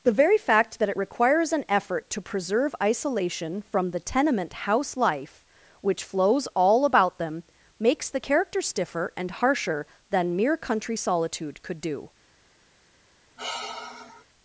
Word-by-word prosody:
The 245 - +5
very 305 - +6
fact 225 - +3
that 215 -2 +2
it - - -4
requires 260 - +2
an 310 -5 0
effort 200 -2 -1
to 210 - -3
preserve 205 - -2
isolation 200 - -1
from 190 -4 -1
the 175 - -4
tenement 250 - 0
house 230 +7 -1
life 155 - -1 0.4
which 195 -1 -1
flows 200 +9 +2
all 205 +9 +5
about 190 -12 +4
them, 165 0 -6 0.4
makes 240 +7 +2
the 270 - -4
character 360 +7 +1
stiffer 175 - -3
and 180 0 -5
harsher 185 - 0 0.2
than 175 -3 +1
mere 250 - +2
country 225 -5 -3
solitude 165 -6 -3
could 180 -4 -9
do. 155 -4 -6
205 Hz, 135 wpm, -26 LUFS, 180-255 Hz, 0.4 s, very